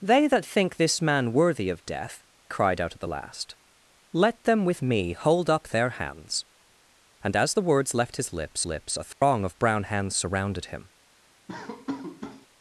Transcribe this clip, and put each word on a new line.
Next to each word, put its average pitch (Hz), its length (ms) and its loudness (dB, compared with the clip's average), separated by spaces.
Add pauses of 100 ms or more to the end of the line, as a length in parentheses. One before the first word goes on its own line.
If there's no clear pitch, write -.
"They 254 260 4
that 233 160 4
think 185 340 0
this 160 220 2
man 143 320 2
worthy 135 380 2
of 85 160 -6
death," - 380 -8 (220)
cried 92 340 2
out 85 140 -4
at - 60 -20
the - 80 -6
last," - 500 -10 (560)
let 202 320 0
them 220 220 2
with 180 160 0
me 104 320 0
hold 165 360 2
up 156 200 0
their 120 220 0
hands." 73 520 -8 (800)
And 101 100 -2
as 113 200 2
the 190 140 2
words 139 260 2
left 120 240 0
his - 160 -6
lips 80 320 -6
lips 78 320 -6
a 78 80 -8
throng 127 400 2
of - 160 -6
brown 107 240 2
hands 98 320 -2
surrounded 95 500 -2
him. - 240 -14 (1700)